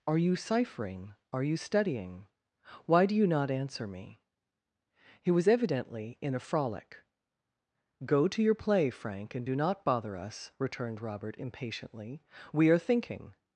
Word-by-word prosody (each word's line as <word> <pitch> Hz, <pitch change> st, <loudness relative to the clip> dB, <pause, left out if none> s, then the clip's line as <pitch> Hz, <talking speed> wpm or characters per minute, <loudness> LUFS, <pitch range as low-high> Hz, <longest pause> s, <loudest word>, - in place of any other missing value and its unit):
are 155 Hz, +1 st, +3 dB
you 175 Hz, +2 st, +3 dB
ciphering? 105 Hz, -, -3 dB, 0.2 s
are 130 Hz, 0 st, -1 dB
you 150 Hz, +3 st, 0 dB
studying? 105 Hz, -, -2 dB, 0.6 s
Why 170 Hz, +3 st, +7 dB
do 205 Hz, +1 st, 0 dB
you 215 Hz, -1 st, +5 dB
not 145 Hz, -5 st, +1 dB
answer 135 Hz, -3 st, -4 dB
me?" 95 Hz, -1 st, -14 dB, 1.0 s
He 180 Hz, -, +2 dB
was 175 Hz, +2 st, +3 dB
evidently 125 Hz, -, +1 dB
in 140 Hz, -3 st, -3 dB
a -, -, -2 dB
frolic. 130 Hz, -, -4 dB, 1.0 s
"Go 145 Hz, +4 st, +4 dB
to 220 Hz, +4 st, -2 dB
your 220 Hz, 0 st, +5 dB
play, 200 Hz, -9 st, +2 dB
Frank, 105 Hz, 0 st, -10 dB
and 125 Hz, -2 st, -5 dB
do 130 Hz, +1 st, -2 dB
not 190 Hz, +8 st, 0 dB
bother 115 Hz, -6 st, 0 dB
us," 100 Hz, +4 st, -11 dB
returned 120 Hz, -4 st, -5 dB
Robert, 110 Hz, -1 st, -8 dB
impatiently; 120 Hz, 0 st, -10 dB, 0.3 s
"we 160 Hz, +1 st, +6 dB
are 165 Hz, -, +8 dB
thinking." 240 Hz, +7 st, -2 dB
135 Hz, 150 wpm, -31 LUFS, 110-175 Hz, 1.0 s, are